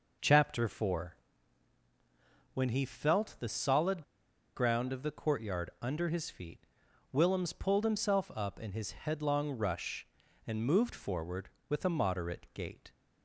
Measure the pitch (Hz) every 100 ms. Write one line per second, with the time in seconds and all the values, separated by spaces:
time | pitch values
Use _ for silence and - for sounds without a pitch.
0 | _ _ - 147 147 - 117 - 104 87
1 | 85 - _ _ _ _ _ _ _ _
2 | _ _ _ _ _ 131 127 123 135 -
3 | 147 185 214 - 117 - - 135 175 185
4 | - _ _ _ _ - 120 117 127 131
5 | 147 - 156 131 110 90 85 _ 123 151
6 | 170 165 - - 85 - _ _ _ _
7 | _ 131 175 185 180 - 196 202 220 214
8 | - 196 - - 101 - 107 101 104 -
9 | - 151 151 147 147 123 101 85 - -
10 | - _ _ _ - 110 120 180 240 -
11 | - 90 82 92 - _ _ 147 185 165
12 | 101 90 85 85 - - 87 - - _
13 | _ _